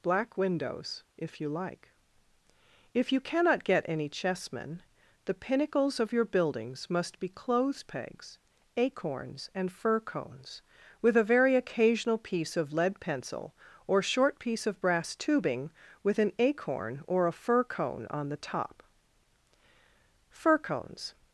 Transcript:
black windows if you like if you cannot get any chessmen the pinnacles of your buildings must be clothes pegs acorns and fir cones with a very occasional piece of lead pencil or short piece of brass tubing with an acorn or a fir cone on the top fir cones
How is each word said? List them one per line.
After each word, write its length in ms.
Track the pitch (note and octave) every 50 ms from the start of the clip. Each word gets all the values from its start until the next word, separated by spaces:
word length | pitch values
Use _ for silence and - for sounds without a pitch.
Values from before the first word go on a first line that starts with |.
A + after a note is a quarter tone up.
black 340 | - F3 F3+ G3 A#3 - -
windows 680 | - F#3+ F#3 F3+ D#3 C#3 - - - - - - - - _ _
if 220 | - D#3+ D#3+ - -
you 80 | D#3
like 440 | D3 D3 E3 F#3 E3+ - _ - _ _ _ _ _ _ _ _ _ _ _ _ _ _ _ _ _ - _ _ _ _
if 180 | A#3+ B3+ -
you 100 | C4 C4
cannot 420 | - - D#4 E4+ F4 F4 C#4+ F#3+ -
get 220 | - F#3 E3 -
any 220 | - E3 D#3 D3+ D3
chessmen 720 | - - - F#3 F#3 F3+ - - - A#2+ - C3+ D#3+ F3 - _ _ _ _ _ _ _ _
the 100 | - F#3+
pinnacles 640 | - - - C4+ C4+ D4+ D4 - D4 C#4 C#4 C4 -
of 120 | A3+ G#3+
your 140 | A#3+ A#3 A#3
buildings 640 | A3+ - F#3 E3+ D3+ C3 B2 A2 A#2+ C3+ - - -
must 300 | F3 F3 F3 - - _
be 100 | F#3+ F3+
clothes 540 | - - - - A#3+ A#3+ C4 C#4 C#4 - -
pegs 560 | - - C3+ - - - - - - - _ _ _ _ _ _ _ _ A#3+
acorns 720 | A#3+ C4+ _ - - D#3+ C3+ B2+ B2+ B2+ D3 C3+ - - _
and 160 | F#3+ F#3 F#3
fir 300 | F#3 - - A3+ A3 A3
cones 600 | A3 - - D3 - - B2+ C3 B2+ - - - _ _ _ - - - - _
with 160 | - A#3 G#3 A#3+
a 120 | G#3+ G3+
very 240 | A#3+ B3 C4 C4+ C4
occasional 640 | B3+ B3+ - - - A3 A3+ A#3 G#3+ - A#3 A3+ A3
piece 380 | - - G3 E3+ D#3 - -
of 160 | F3+ D#3 C#3
lead 280 | D3+ D#3+ E3+ F#3+ G3 -
pencil 540 | - F3+ D3 B2+ - - - A#2+ - - _ _ - - - - _
or 160 | - F#3 G3
short 360 | - - - B3+ C4 C#4+ - _
piece 280 | - A#3+ A3+ A3 -
of 140 | A3 G3 _
brass 340 | - F3+ F3 E3+ E3 - -
tubing 540 | - - - D4+ C#4+ F#3 D3 A#2+ B2 C#3 D#3+ _ - - - - _
with 160 | _ G3 G#3 -
an 140 | G#3+ G#3 - -
acorn 680 | A#3+ C4+ D4 - - - C3+ - G2 A2 B2 C#3+ -
or 220 | - F3+ F#3 F3+ E3+
a 40 |
fir 320 | E3 - - - A#3+ B3 B3
cone 420 | _ - - D#3+ B2+ - - A2+ -
on 200 | - D3 D3 C#3+
the 80 | D3 -
top 440 | - - - E3+ A2 - - - - _ _ _ _ _ _ _ _ _ _ _ _ _ _ _ _ _ _ _ _ _ _ _ _ _ _ _ _ _
fir 300 | _ - - D#4+ D#4 D4+
cones 540 | - - D#3 B2 - - - - - - - _ _ _